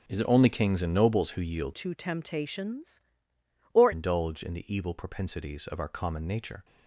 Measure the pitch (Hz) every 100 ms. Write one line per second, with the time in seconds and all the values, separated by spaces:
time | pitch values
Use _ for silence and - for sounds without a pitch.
0 | _ 95 - 123 127 - 104 92 85 90
1 | 113 107 82 - 85 82 69 - 185 170
2 | 185 165 151 156 147 - 202 254 339 -
3 | _ _ _ _ _ _ _ 226 240 82
4 | 87 87 82 80 - 85 - 98 87 85
5 | - - 92 82 78 73 - 82 73 -
6 | 90 78 82 110 - 101 _ _